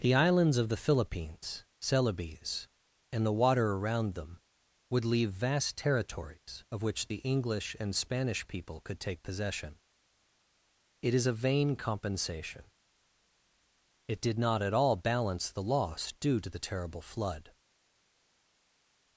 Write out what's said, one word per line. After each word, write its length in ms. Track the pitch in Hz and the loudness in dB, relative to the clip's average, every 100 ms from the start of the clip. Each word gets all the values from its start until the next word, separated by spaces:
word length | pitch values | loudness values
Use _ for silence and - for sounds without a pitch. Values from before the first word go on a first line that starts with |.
The 140 | 123 | 4
islands 420 | 127 170 180 170 123 | 6 6 6 6 4
of 120 | 113 | 2
the 120 | 113 | 0
Philippines, 800 | - 147 135 92 78 82 - - - _ | 2 2 2 -4 -6 -10 -12 -12 -16 _
Celebes 880 | - 135 123 90 82 - - - - _ _ _ _ | 0 2 2 0 -6 -8 -8 -8 -8 _ _ _ _
and 120 | 117 | 0
the 160 | 110 107 | 2 4
water 340 | 127 127 110 | 4 6 4
around 420 | 98 104 117 107 | 2 0 0 -2
them 260 | 90 78 85 _ _ _ _ _ | -4 -10 -16 _ _ _ _ _
would 160 | 123 | 0
leave 240 | 113 120 113 | 2 2 2
vast 480 | 95 120 143 - - | 0 0 0 -2 -2
territories 880 | 147 127 104 - 76 76 - - - | 0 2 0 -8 -10 -14 -16 -16 -10
of 100 | 107 | -2
which 260 | 110 - - | -2 -2 -6
the 100 | 104 | -6
English 580 | 131 135 120 107 - - | 0 0 0 -2 -4 -6
and 160 | 104 | -2
Spanish 520 | 98 - 127 131 98 - | -2 -2 -2 -2 -4 -6
people 320 | 92 - 80 | -10 -8 -12
could 200 | - 98 | -10 -6
take 220 | - 87 | -6 -6
possession. 540 | - 95 104 - 78 76 _ _ _ _ _ _ _ _ _ _ _ _ | -8 -4 -4 -4 -10 -14 _ _ _ _ _ _ _ _ _ _ _ _
It 120 | 127 | 2
is 120 | 127 | 2
a 80 | 123 | 2
vain 440 | 113 127 143 143 131 | 0 2 2 2 0
compensation. 880 | - 107 104 95 - 80 - - - _ _ _ _ _ _ _ _ _ _ _ _ _ - | -2 -2 -2 -2 -4 -6 -10 -14 -20 _ _ _ _ _ _ _ _ _ _ _ _ _ -8
It 140 | 110 | -2
did 160 | 120 110 | 0 2
not 240 | 117 110 | 2 2
at 140 | 101 | 2
all 220 | 110 139 98 | 4 4 2
balance 540 | 117 123 110 90 - | 0 0 0 -2 -4
the 120 | - | -4
loss 500 | 98 139 92 80 - - | 0 0 0 -4 -10 -2
due 220 | 147 120 | 0 0
to 80 | 95 | -2
the 160 | - | -8
terrible 360 | - 95 87 85 | -6 -4 -6 -8
flood. 520 | - - 101 80 - _ _ _ _ _ _ _ _ _ _ _ _ _ _ _ _ | -10 -4 -2 -4 -12 _ _ _ _ _ _ _ _ _ _ _ _ _ _ _ _